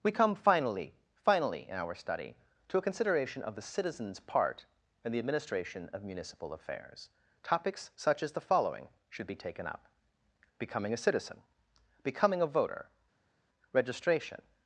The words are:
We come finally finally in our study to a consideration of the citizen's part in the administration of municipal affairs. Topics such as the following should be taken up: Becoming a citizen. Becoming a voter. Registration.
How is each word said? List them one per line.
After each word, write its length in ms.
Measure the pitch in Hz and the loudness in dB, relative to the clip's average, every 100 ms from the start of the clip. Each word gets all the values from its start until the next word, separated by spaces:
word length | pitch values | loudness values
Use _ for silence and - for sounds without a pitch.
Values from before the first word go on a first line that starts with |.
We 80 | - | 2
come 220 | - 220 | 4 4
finally 600 | 202 202 175 127 95 71 _ _ | 6 6 6 4 -2 -6 _ _
finally 540 | _ - 196 131 76 - | _ 4 6 4 -2 -6
in 60 | |
our 180 | 92 85 | -4 -4
study 400 | 87 - 82 64 - _ _ - | -4 -4 -4 -6 -14 _ _ -2
to 100 | 190 | 0
a 20 | |
consideration 640 | 196 190 220 165 135 135 | 0 0 2 2 0 -4
of 120 | 113 | -8
the 60 | 104 | -8
citizen's 580 | - - 180 143 104 95 | -6 -4 -4 -4 -8 -8
part 460 | - 123 78 - - _ _ _ | 0 2 2 -2 -18 _ _ _
in 60 | 120 | -4
the 80 | 117 | -2
administration 680 | 120 147 - 95 87 98 85 | 0 -2 -2 -4 -4 -8 -10
of 100 | 101 | -8
municipal 500 | 101 90 80 - 78 | -8 -8 -10 -10 -10
affairs. 560 | 78 - - 65 - - _ _ _ | -10 -8 -10 -10 -18 -20 _ _ _
Topics 480 | - 170 196 - - | -2 0 0 -6 -16
such 280 | - - 143 | -2 0 0
as 100 | 151 | -2
the 80 | 160 | -6
following 480 | - 180 98 58 67 _ _ | 2 2 2 -4 -14 _ _
should 160 | - 98 | -10 -8
be 80 | |
taken 320 | 98 87 - 87 | -8 -8 -8 -8
up: 220 | - _ _ _ _ _ _ _ _ | -10 _ _ _ _ _ _ _ _
Becoming 360 | 110 113 104 | -6 -4 -2
a 80 | 117 | 0
citizen. 400 | - 110 - - _ _ _ _ _ _ | 0 0 -4 -18 _ _ _ _ _ _
Becoming 380 | 143 - 208 185 | -6 2 2 4
a 60 | 160 | 2
voter. 420 | 151 110 - - _ _ _ _ _ _ _ _ | 2 0 -4 -12 _ _ _ _ _ _ _ _
Registration. 680 | 131 123 120 - 160 - - _ _ | 0 2 -2 0 0 -2 -14 _ _